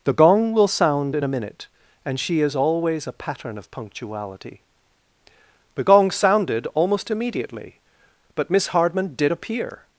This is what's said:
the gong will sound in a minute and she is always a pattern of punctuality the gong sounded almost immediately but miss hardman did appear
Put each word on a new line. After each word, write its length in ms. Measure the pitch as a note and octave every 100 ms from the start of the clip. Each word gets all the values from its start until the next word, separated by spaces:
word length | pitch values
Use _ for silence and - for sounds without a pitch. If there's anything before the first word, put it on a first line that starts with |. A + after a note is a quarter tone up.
the 100 | -
gong 400 | B2+ D#3+ G#3 A3+
will 140 | A3 G3+
sound 480 | - E3 C#3+ C#3+
in 120 | D3
a 40 | C#3
minute 400 | C3+ G#2 - - _ _ _
and 140 | C#3+ C3
she 220 | - E3
is 140 | D3
always 520 | C3+ D3 E3 E3 D#3+ C#3
a 60 |
pattern 440 | - - C#3 C3 G#2
of 140 | -
punctuality 880 | - G#2+ - G#2+ G#2+ G2+ F#2+ - A2 _ _ _ _ _ _ _ _ _ _ _
the 80 | -
gong 280 | C3 G3+ F#3+
sounded 560 | - F#3+ G#3+ D#3 A2+ A#2+
almost 360 | D3+ F#3 G3+ -
immediately 680 | A3 A#3+ E3 A2+ A2+ G#2 _ _ _ _ _ _
but 160 | - D3
miss 180 | F#3+ -
hardman 460 | F3+ E3+ F3+ F#3+
did 180 | B2+ D3
appear 540 | E3+ - A#3 F#3 - _